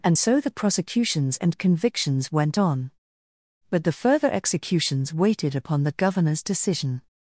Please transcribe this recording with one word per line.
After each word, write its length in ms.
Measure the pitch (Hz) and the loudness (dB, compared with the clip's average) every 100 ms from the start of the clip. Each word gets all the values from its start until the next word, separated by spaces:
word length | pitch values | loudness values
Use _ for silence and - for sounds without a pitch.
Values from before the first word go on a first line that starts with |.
And 140 | 180 165 | 2 2
so 240 | - 269 | 2 2
the 120 | 277 | 0
prosecutions 840 | - 208 190 - 233 233 160 135 131 | -2 -2 -2 -2 -2 0 0 -2 0
and 200 | 175 - | -2 0
convictions 720 | 185 165 233 - - 135 131 | 0 2 0 -2 -2 -2 0
went 280 | 156 151 208 | 0 0 2
on; 340 | 190 135 131 _ _ _ _ _ _ _ _ | 0 0 -6 _ _ _ _ _ _ _ _
but 120 | 175 | -2
the 100 | 165 | 0
further 380 | - 240 294 285 | 0 2 2 2
executions 840 | - - 170 - 175 - 135 135 | 0 -2 -4 0 0 0 -2 -2
waited 420 | 160 202 214 151 | 0 2 2 -2
upon 280 | 135 - 147 | -4 -2 0
the 80 | 147 | 0
Governor's 500 | - 190 185 160 156 | 0 0 2 0 0
decision. 580 | - 190 - 170 135 127 _ _ | -4 -2 -2 -2 -4 -6 _ _